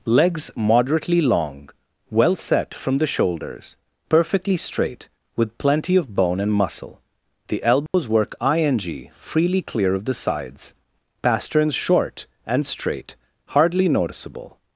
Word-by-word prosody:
Legs 155 +7 +3
moderately 125 +10 +2
long, 75 - 0 0.4
well - - +4
set - - +1
from 135 0 -2
the 155 - +1
shoulders, 90 - -3 0.3
perfectly 185 +4 +2
straight, - - -4 0.3
with 115 -1 -1
plenty 150 +6 +1
of 140 - +1
bone 90 0 +1
and 105 +1 0
muscle; 100 -5 -2 0.5
the - - -3
elbows 145 +5 +1
work 110 -1 +1
ing 125 - 0
freely 175 +4 0
clear 100 - 0
of 95 +2 -4
the 130 - -1
sides, 70 - -2 0.5
pasterns 155 -1 +1
short - - +1 0.2
and 130 +5 0
straight, - - -4 0.3
hardly 175 +5 +3
noticeable. 90 - -3
130 Hz, 125 wpm, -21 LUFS, 105-160 Hz, 0.5 s, well